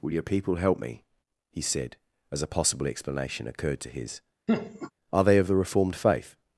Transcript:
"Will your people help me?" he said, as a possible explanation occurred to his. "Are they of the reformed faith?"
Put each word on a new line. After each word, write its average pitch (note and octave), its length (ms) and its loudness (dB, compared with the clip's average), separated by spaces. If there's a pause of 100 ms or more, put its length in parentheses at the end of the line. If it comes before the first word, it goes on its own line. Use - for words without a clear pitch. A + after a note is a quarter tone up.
"Will D#2 140 -4
your E2 100 -2
people G2 320 0
help F#2 240 2
me?" A1+ 240 -10 (480)
he D2 100 -8
said, B1+ 360 -4 (340)
as C#2+ 100 -4
a D2+ 60 -2
possible C#2+ 400 0
explanation C2+ 640 -6
occurred C#2+ 320 -4
to - 80 -12
his. A#1 320 -10 (920)
"Are F#2+ 120 4
they G2+ 140 8
of F#2 100 4
the G2 80 4
reformed F#2+ 420 2
faith?" - 400 0 (200)